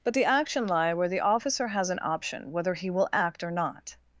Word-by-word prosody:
But 240 - -1
the 265 - +4
action 280 -2 +2
lie 165 -3 +2
where 180 +1 +1
the 185 +1 -1
officer 245 +4 +2
has 195 -4 -1
an 180 - -2
option 160 0 -4
whether 175 +2 -1
he 185 +2 -6
will 185 +2 +2
act 170 0 +1
or 170 - -5
not. 170 -2 -4
185 Hz, 230 wpm, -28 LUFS, 170-230 Hz, -, the